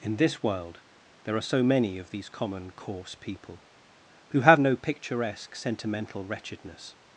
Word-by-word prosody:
In 110 0 -3
this 160 +8 +2
world 90 -7 -4 0.4
there 110 - -2
are 110 - -3
so 135 - +2
many 125 -7 +3
of 90 -3 -15
these 100 +1 -10
common 95 -4 -8
coarse 95 -1 -11
people, - - -13 0.7
who 140 - +3
have 160 +1 +11
no 135 -3 +3
picturesque 125 -6 -5
sentimental 110 -3 -6
wretchedness! 105 +2 -11
110 Hz, 150 wpm, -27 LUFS, 95-130 Hz, 0.7 s, have